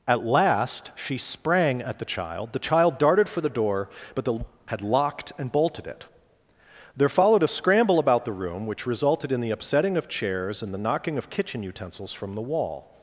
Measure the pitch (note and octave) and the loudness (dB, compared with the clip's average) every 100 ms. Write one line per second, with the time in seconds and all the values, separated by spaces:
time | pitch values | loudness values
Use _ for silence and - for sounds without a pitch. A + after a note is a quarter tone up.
0 | - B2 A2+ C#3 F#3+ G#2+ B2 - - - | 2 0 4 2 4 2 0 -6 -12 -14
1 | - C3 - - D#3 F3+ D#3 B2 A#2 - | -8 -6 -8 -6 0 2 2 0 -4 -8
2 | - - E2+ F2 A#2 - - D#3+ E3+ B2+ | -6 -6 -6 -6 -6 -6 2 4 4 4
3 | D3 F#3+ G3+ - D3+ A#2 G#2+ G2 G2 - | 4 6 2 0 -2 0 0 0 -4 -10
4 | - - B2+ A2+ - _ - A2 G#2 B2+ | -8 -4 -2 -4 -6 _ -8 -6 0 2
5 | C#3+ - - - B2+ D3 E3 - D#2 - | 2 -4 -14 -8 -2 0 0 -2 -12 -14
6 | - _ _ _ _ _ _ - - - | -18 _ _ _ _ _ _ -20 -20 0
7 | C#3 - G3 G#3+ D#3 - F3+ G3+ A3+ E3+ | 2 6 6 6 4 2 4 4 6 4
8 | C#3 A#2+ - F#2+ F#2 F2 A2 G#2 B2 A#2 | 4 2 0 -4 -4 -4 -6 -4 -4 0
9 | C#3+ D#3+ C3+ B2+ A#2 A2 - C#3+ F#3+ F3+ | 2 2 -2 -2 -2 -4 0 2 2 -2
10 | - - G#2 F#2 F#2+ G#2 G2+ F#2+ G#2+ D3 | -4 -4 -2 -2 -4 -6 -6 -4 -2 -2
11 | - C#3+ - - F#3+ A#2+ G2 - F#2 - | -2 -4 -4 -6 -4 -6 -8 -10 -12 -10
12 | F#2+ - G2 G2+ A#2+ D#3+ G2 D2 - _ | -12 -10 -8 -8 -4 -4 -4 -6 -14 _